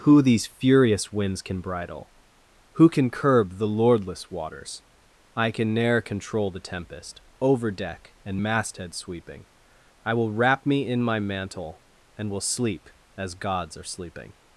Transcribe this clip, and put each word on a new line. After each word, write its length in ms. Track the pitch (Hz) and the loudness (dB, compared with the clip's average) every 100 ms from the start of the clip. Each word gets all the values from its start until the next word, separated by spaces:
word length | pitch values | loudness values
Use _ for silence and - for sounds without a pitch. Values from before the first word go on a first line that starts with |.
Who 200 | 147 147 | 8 8
these 240 | 131 113 - | 8 2 0
furious 640 | - 131 135 123 101 - | 0 4 6 6 2 -2
winds 300 | 104 98 92 | -2 -2 -4
can 180 | - 92 | -6 -8
bridle? 500 | 95 87 87 76 - _ _ _ _ _ _ | -6 -8 -8 -12 -16 _ _ _ _ _ _
Who 140 | - 165 | 6 6
can 220 | - 127 | 6 0
curb 480 | - 143 127 95 92 | 2 4 4 2 -2
the 100 | 107 | -2
lordless 640 | 107 117 117 90 87 - | 2 4 4 0 -12 -12
waters? 520 | 90 78 71 - - _ _ _ _ _ - | -10 -10 -12 -16 -16 _ _ _ _ _ -2
I 160 | 113 | -2
can 220 | 110 110 | 0 -2
ne'er 260 | 110 117 117 | 2 2 2
control 500 | - 101 - 113 101 | 0 -8 -4 -4 -4
the 160 | 90 - | -6 -12
tempest, 540 | 90 85 71 - - _ _ | -12 -12 -16 -16 -20 _ _
Over 280 | 135 131 117 | 2 2 0
deck 440 | 95 90 78 - _ | -4 -10 -10 -20 _
and 180 | 101 98 | -8 -4
masthead 540 | 107 110 107 - 87 | 0 -2 -2 -10 -12
sweeping; 520 | - - 85 78 71 - _ _ _ _ _ 110 | -12 -12 -12 -12 -18 -20 _ _ _ _ _ -4
I 80 | |
will 160 | 117 113 | 0 0
wrap 380 | 107 123 135 143 | 2 2 2 0
me 200 | 139 117 | -2 0
in 140 | 123 | -2
my 160 | 120 110 | 0 -2
mantle, 640 | 101 98 95 - 80 82 _ _ _ - | -2 -6 -8 -10 -12 -14 _ _ _ -10
And 140 | 107 | -6
will 120 | 98 | -6
sleep 480 | - - 120 85 - _ _ - | -6 -2 -2 -4 -12 _ _ -10
as 160 | 95 | -10
gods 420 | 90 104 92 82 - | -6 -4 -4 -6 -12
are 60 | |
sleeping. 520 | - - 87 - 53 - _ | -14 -12 -12 -14 -18 -20 _